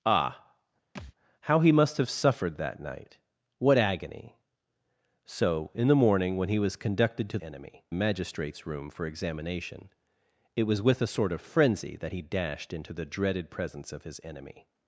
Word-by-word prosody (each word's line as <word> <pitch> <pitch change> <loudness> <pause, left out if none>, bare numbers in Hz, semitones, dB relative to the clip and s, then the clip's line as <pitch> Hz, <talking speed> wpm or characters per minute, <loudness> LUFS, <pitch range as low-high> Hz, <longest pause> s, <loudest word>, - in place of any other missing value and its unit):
Ah! - - +1 0.9
how 155 +2 +4
he 160 -1 +8
must 150 0 +5
have 135 -3 +1
suffered 95 - +1
that - - -6
night! - - -12 0.4
What 135 +1 +6
agony! 100 -7 -1 0.9
So, 80 -2 -1
in 120 +3 +2
the 145 - +8
morning, 95 -7 +4
when 95 -1 -1
he 105 +1 +1
was 100 -2 -1
conducted 115 0 0
to 110 - -4
enemy 70 -4 -15
magistrate's 90 -6 -3
room 75 -2 -8
for 85 +2 -7
examination, 80 +1 -7 0.7
it 115 - +3
was 105 -2 0
with 130 +1 +4
a 120 - +2
sort 100 -3 -1
of 85 - -4
frenzy - - +2
that - - -8
he 90 - -6
dashed 85 -5 -5
into 80 -1 -9
the 85 - -7
dreaded 95 +1 -3
presence 70 -1 -8
of - - -12
his - - -12
enemy. 70 -4 -15
95 Hz, 165 wpm, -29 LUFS, 80-115 Hz, 0.9 s, he